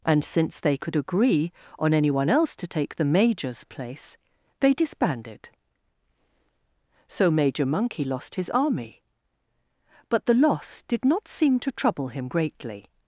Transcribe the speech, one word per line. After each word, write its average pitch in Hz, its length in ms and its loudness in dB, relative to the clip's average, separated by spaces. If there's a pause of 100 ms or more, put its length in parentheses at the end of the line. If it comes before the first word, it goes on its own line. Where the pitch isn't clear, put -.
And 151 180 4
since - 360 -2
they 143 180 0
could - 180 -8
agree 175 560 2 (260)
on 156 160 2
anyone 147 360 2
else 302 280 2
to 175 100 -6
take - 280 -4
the 151 100 0
Major's 165 580 0
place, - 540 -12 (420)
they 277 140 4
disbanded. 135 760 -4 (1600)
So 185 220 2
Major 147 360 2
Monkey 160 380 -2
lost 131 320 -6
his 180 160 -4
army. 220 500 -2 (1080)
But - 160 0
the 240 80 4
loss 240 500 2
did - 220 -4
not 311 220 2
seem 269 320 2
to 262 120 -4
trouble 147 380 -2
him 127 200 -6
greatly. 123 640 -4 (180)